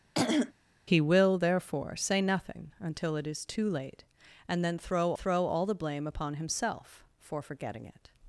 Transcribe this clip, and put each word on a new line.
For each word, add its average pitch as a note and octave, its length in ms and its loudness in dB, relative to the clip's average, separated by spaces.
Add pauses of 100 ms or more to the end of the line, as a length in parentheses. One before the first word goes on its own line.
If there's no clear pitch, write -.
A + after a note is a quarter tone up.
(880)
He E3 140 6
will, F#3+ 340 6
therefore, E3+ 600 0
say G3 260 0
nothing F#3 580 -2
until D#3+ 340 -4
it D3+ 120 -2
is D3+ 180 -6
too G#3+ 240 -2
late, C3+ 360 -4 (440)
and F3 160 0
then E3+ 140 0
throw F3 360 0
throw F3+ 320 2
all F3 220 0
the G#3+ 80 0
blame D3 320 -4
upon D3 300 -4
himself - 680 -6 (160)
for D3+ 220 -8
forgetting A#2 440 -10
it. - 240 -20 (180)